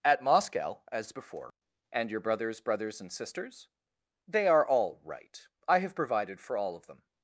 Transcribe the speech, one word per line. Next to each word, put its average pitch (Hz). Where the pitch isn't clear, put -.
'At 143
Moscow 127
as 110
before.' 67
'And 117
your 107
brothers 113
brothers 107
and 90
sisters?' -
'They 202
are 156
all 107
right; -
I 180
have 185
provided 104
for -
all 95
of -
them. 69